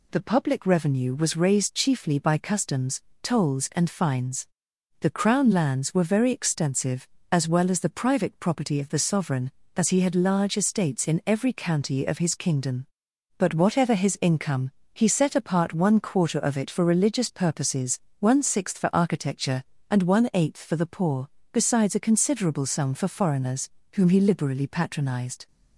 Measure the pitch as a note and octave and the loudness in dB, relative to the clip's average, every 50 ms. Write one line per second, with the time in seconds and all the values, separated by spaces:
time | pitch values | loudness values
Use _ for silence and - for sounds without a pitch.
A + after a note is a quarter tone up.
0 | _ _ - E3 - - G#3 C#4+ - D#4 C#4 A#3+ - F#3 F3+ E3 D3 D3 C3+ C3 | _ _ -4 -4 -2 2 0 0 2 0 -2 0 2 2 2 2 2 0 0 0
1 | B2 B2+ B2+ C#3+ D#3+ D#3 - D#3+ F3 F#3+ G3+ G#3 F#3+ - _ - - C4+ C4 - | -2 -2 -2 0 -2 -2 0 2 2 4 4 2 0 -2 _ -2 0 0 0 0
2 | - E3 C#3+ C#3+ - D#3+ D#3 D3+ - - G#3 G3+ - - D3 C3 B2+ C3 - - | 0 -2 -2 0 2 2 0 0 0 -4 -4 -4 -2 -2 -2 -2 -2 -2 -4 -8
3 | _ - - _ - - B3 A#3 F#3 D3 C3+ C3+ C3 - - F3+ F3 E3 - - | _ -18 -20 _ -6 -2 0 2 2 2 0 -2 -4 -4 0 0 0 0 0 -2
4 | F#3 D3+ C3 B2+ B2+ B2+ B2+ - - _ _ _ _ _ _ _ _ _ _ _ | 0 0 0 -2 -2 -4 -6 -8 -10 _ _ _ _ _ _ _ _ _ _ _
5 | - E3 _ - - G#3+ B3 C#4 C#4 A#3 F#3+ F3+ D#3+ C#3 C3 C3 C3+ - - F#3 | -2 -2 _ 2 2 2 4 4 4 4 4 4 2 0 0 -2 -4 -2 -2 -2
6 | F3 E3 G3 G#3 A#3+ B3+ A#3+ - - - - - E3+ C#3 C3 - - C3 B2+ B2+ | 0 2 2 2 2 2 0 -2 -4 -6 -2 -2 -2 -2 -2 -2 -4 -4 -4 -4
7 | - _ - - - _ - F3 D#3+ D#3+ E3 F3 F3+ F3+ F#3+ - - E3 _ - | -8 _ -20 -20 -4 _ 0 0 2 2 2 2 2 2 0 0 -2 -4 _ -2
8 | - B3 C#4 B3+ F#3+ - _ _ - F3+ D#3 - D3+ - D3 C#3+ C#3+ D3 - D3 | -2 0 0 0 -2 -4 _ _ -4 -4 -2 -2 -2 -2 -2 -4 -2 -2 -2 -2
9 | - - - G3+ F3 - C3+ B2+ B2+ C3 _ - - - _ - E3+ - F#3 F#3 | -2 0 -2 -2 -2 -2 -2 -4 -4 -6 _ -14 -20 -8 _ -4 0 2 2 2
10 | F#3 F#3 F3+ F3+ F3+ F#3+ G3 G3 G3+ G3 - G#3+ F#3 - - - F#3+ C#3+ - - | 2 2 2 2 2 2 2 0 0 0 -2 -2 -4 -2 -2 -2 -2 -2 -2 -4
11 | - - D#3 F3+ _ - A3 G#3+ - C4 A3 - - F3 E3 D3 C3+ - C3+ C3+ | -2 -2 -2 0 _ -2 -2 0 0 -4 -4 -4 -4 -2 -2 -2 -2 -2 -4 -2
12 | - - D#3 - E3+ F3 - _ - F3+ D#3 C#3 C3 C3+ B2+ B2+ C3 _ _ _ | -2 -2 -2 -2 -2 -4 -4 _ -2 0 0 0 -2 -4 -6 -6 -8 _ _ _
13 | _ _ _ _ _ _ _ _ F#3 F3 F3 D#3 F3 G#3+ - C#4 C4 A#3 A#3 F#3 | _ _ _ _ _ _ _ _ 0 0 2 2 2 2 4 2 2 2 2 2
14 | F#3+ G3+ - - - F3 D#3+ D3 - D#3 C#3 C3 C3 C3+ _ - - _ _ - | 2 0 0 0 0 0 0 0 0 -2 -2 -2 -2 -6 _ -14 -20 _ _ 0
15 | A3+ G#3 - - C#4+ C#4+ - - - - F#3+ F3 E3 - - D#3+ F3+ G#3 A3 G#3+ | 2 2 4 2 0 0 0 -2 -2 0 0 0 0 0 0 0 2 4 4 2
16 | - - - G3 F3 D#3 - D3 - C#3+ C#3 C#3 C3+ - - - F3 E3+ E3+ F3+ | 2 0 0 0 0 2 0 -2 -2 -2 -2 -4 -6 -6 -2 0 2 2 4 4
17 | F#3+ A3 - C4 A#3 - _ - F#3 E3 - - C#3+ - - C3+ B2+ B2+ - - | 2 2 0 -2 -4 -4 _ -2 -2 -2 -2 -2 -4 -4 -2 -4 -4 -4 -6 -8
18 | - - - _ G3+ G#3 B3+ C#4+ C#4 - - G#3 F#3 - - - - - - E3+ | -10 -20 -8 _ 2 2 4 4 2 0 -2 -2 -4 -4 -6 -4 -4 0 2 0
19 | F3 E3 E3 - - C#3+ - - - C#3 C3 C3 - _ - - - _ G#3 G3+ | 0 0 -2 -4 -4 -6 -6 -4 -4 -4 -4 -4 -6 _ -20 -20 -4 _ 2 2
20 | F3+ E3+ F#3+ A3 A#3+ B3 - F#3 D#3+ C#3+ - - - - E3 D#3 E3+ - - - | 4 4 2 2 2 2 2 0 0 0 -2 -10 -6 -6 -2 -2 -2 -4 -4 -4
21 | F#3+ D#3+ C#3 C3 C3 - - - - _ - A#3+ - - B3 A#3 G#3+ G3 - G#3 | -2 -2 -2 -4 -6 -10 -16 -20 -20 _ -2 -2 0 2 2 2 2 2 0 -2
22 | - A3 A3 - - - D4 A3 G3 E3 C#3+ D3 C#3 C3+ - - C#3+ C3+ C3+ - | 2 2 2 2 2 -2 -2 0 0 -2 -2 -2 -4 -4 -2 -2 -2 -2 -2 -2
23 | G3 F3+ - - G#3 E3 C#3+ C3+ C3 B2+ C3 C3 - - - - _ _ - G3+ | -4 -6 -2 -2 -2 0 0 -2 -2 -4 -4 -6 -8 -10 -14 -20 _ _ 0 2
24 | F#3 F3 F#3 G3 G3 G#3 F#3 - D3+ C3+ C3 C3+ C#3 - - E3+ E3 - - D#3 | 4 6 6 6 4 4 2 2 0 -2 -2 -2 -4 -4 -2 -4 -4 -4 -4 -4
25 | C#3+ C3 B2+ B2 B2 B2+ - - - _ _ _ _ _ _ | -4 -4 -4 -6 -6 -8 -10 -14 -18 _ _ _ _ _ _